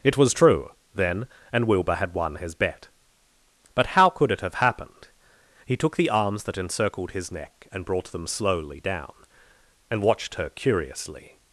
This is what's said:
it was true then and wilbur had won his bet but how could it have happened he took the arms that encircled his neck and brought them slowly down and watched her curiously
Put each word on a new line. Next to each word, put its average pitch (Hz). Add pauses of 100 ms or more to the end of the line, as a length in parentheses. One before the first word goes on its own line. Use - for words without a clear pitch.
it 139
was 135
true 101 (240)
then 95 (260)
and 117
wilbur 87
had 87
won 80
his 85
bet - (840)
but 127
how 190
could 143
it 95
have 92
happened - (560)
he 127
took -
the 170
arms 104
that -
encircled 95
his 92
neck 78
and 92
brought 92
them 85
slowly 82
down 87 (800)
and 110
watched 104
her 80
curiously 78 (140)